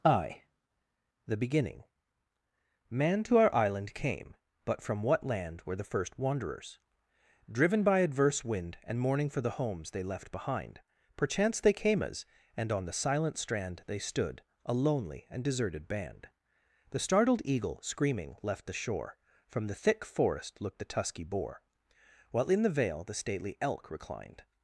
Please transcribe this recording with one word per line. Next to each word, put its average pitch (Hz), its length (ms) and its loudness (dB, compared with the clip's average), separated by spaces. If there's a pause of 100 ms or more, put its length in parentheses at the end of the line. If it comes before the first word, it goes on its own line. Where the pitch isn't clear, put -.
I. 110 420 4 (800)
THE 110 100 0
BEGINNING. 123 460 0 (1040)
Man 160 360 2
to 240 120 6
our 226 160 8
island 101 400 2
came; - 420 -6 (300)
but - 160 -2
from 107 220 -2
what 135 200 2
land 87 400 -4
Were 90 120 -4
the 98 80 -8
first - 340 -2
wanderers? 123 640 -4 (720)
Driven 170 320 4
by 190 160 6
adverse 143 440 4
wind, 92 400 -4
And 117 160 -2
mourning 139 300 2
for 143 120 -2
the 113 180 0
homes 95 300 -4
they 98 120 -4
left 92 300 -6
behind, 95 480 -6 (380)
Perchance 202 420 2
they 208 140 6
came; 214 280 2
as - 220 -6 (320)
and 113 160 -2
on 95 140 0
the 85 80 -6
silent 151 440 0
strand 92 500 -4
They 104 120 -4
stood 82 420 -2 (220)
a 120 100 -2
lonely 123 560 0
and 123 140 -6
deserted 110 420 -2
band: 80 440 -8 (600)
The 131 80 -2
startled 240 440 4
eagle, 107 380 0
screaming, 101 600 -2
left 101 260 -4
the 95 40 -8
shore. 87 460 -6 (300)
From 107 200 -4
the 101 80 -4
thick - 300 0
forest 87 560 0
looked 101 180 -6
the - 60 -6
tusky - 400 -6
boar, 90 360 -4 (720)
While 123 180 0
in 196 120 4
the 226 80 4
vale 98 340 0
the 107 100 -8
stately 98 460 -4
elk 135 320 -4
reclined. 52 520 -12 (200)